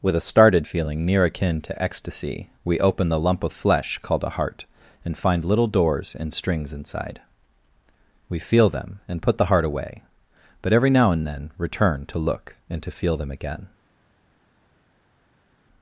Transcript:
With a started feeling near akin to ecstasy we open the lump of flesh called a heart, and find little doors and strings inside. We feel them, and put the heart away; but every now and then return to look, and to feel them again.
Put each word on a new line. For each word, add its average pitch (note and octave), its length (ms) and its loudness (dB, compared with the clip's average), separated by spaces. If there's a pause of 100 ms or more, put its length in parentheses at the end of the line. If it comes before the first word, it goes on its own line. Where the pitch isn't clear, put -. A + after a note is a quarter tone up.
With F#2 120 6
a E2 60 4
started G2 460 6
feeling D#2+ 400 -2
near F#2 200 4
akin E2 340 -2
to - 220 -8
ecstasy - 640 -6 (160)
we F2 160 0
open F#2+ 300 2
the D#2+ 100 0
lump F2+ 240 0
of D#2+ 80 -2
flesh - 460 0
called - 260 -2
a - 60 -4
heart, - 340 -6 (400)
and E2 140 -4
find F2+ 260 0
little G#2+ 240 2
doors E2 500 0
and D#2+ 160 -6
strings D#2 380 -4
inside. - 480 -10 (1080)
We E2+ 100 -4
feel A2+ 300 4
them, - 400 -8
and F2 120 -6
put - 140 0
the F#2+ 160 0
heart E2+ 140 4
away; - 380 -8 (580)
but F#2 100 0
every A#2+ 180 4
now B2 220 4
and D#2+ 160 -2
then D2 300 -10
return D#2+ 500 0
to - 100 -8
look, D#2 380 -4 (140)
and E2 120 -6
to - 100 -10
feel E2 260 -2
them C#2+ 140 -6
again. D2+ 360 -10 (2250)